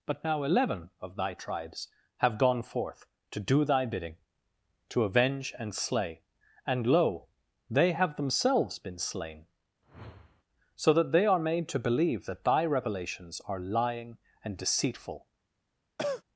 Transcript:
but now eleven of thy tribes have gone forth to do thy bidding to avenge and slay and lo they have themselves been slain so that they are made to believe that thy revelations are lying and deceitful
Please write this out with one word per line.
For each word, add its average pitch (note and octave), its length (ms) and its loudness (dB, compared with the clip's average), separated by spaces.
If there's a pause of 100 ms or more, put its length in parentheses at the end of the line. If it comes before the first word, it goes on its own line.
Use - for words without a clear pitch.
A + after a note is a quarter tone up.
but - 160 -4
now D#3 180 0
eleven C#3+ 480 2 (100)
of F#2 160 -8
thy F#2+ 200 -2
tribes E2 540 -8 (280)
have A2+ 220 2
gone B2+ 240 4
forth - 420 -6 (240)
to - 100 -6
do C3+ 260 2
thy C3+ 200 2
bidding F2 320 -6 (720)
to A#2+ 140 2
avenge B2+ 560 2
and G#2+ 160 -4
slay F#2+ 480 -2 (420)
and B2+ 220 0
lo B2+ 400 2 (420)
they D3+ 220 4
have E3+ 240 0
themselves D3 640 0
been F2+ 180 -8
slain D#2+ 480 -6 (1300)
so - 160 4
that D3+ 200 2
they F#3 140 4
are F#3+ 140 4
made D#3+ 300 -2
to C3 100 -2
believe A#2+ 460 0
that - 180 -8
thy C#3+ 220 2
revelations G2 800 -4
are G2 140 -4
lying A#2 580 -2 (260)
and G2+ 140 -6
deceitful - 720 -4 (1080)